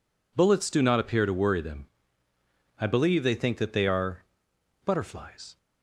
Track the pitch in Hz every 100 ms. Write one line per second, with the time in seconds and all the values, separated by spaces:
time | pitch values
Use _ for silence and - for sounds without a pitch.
0 | _ _ _ - 185 196 - 156 127 120
1 | 110 117 101 92 101 92 76 73 69 _
2 | _ _ _ _ _ _ _ _ 107 120
3 | 160 175 127 117 127 110 107 107 98 95
4 | 92 90 _ _ _ _ _ _ - 175
5 | 110 - - - - - _ _